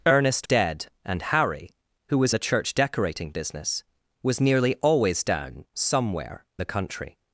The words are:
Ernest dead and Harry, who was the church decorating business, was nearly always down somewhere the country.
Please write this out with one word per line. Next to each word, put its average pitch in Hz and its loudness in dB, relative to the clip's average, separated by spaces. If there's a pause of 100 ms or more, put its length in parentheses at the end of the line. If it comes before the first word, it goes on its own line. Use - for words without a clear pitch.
Ernest 135 4
dead 90 0 (180)
and 92 -2
Harry, 82 -2 (380)
who 143 2
was 131 4
the 110 0
church - -2
decorating 90 -2
business, - -6 (400)
was 127 0
nearly 131 4
always 123 2
down 73 -4 (100)
somewhere 92 -2 (140)
the 92 -4
country. - -6 (180)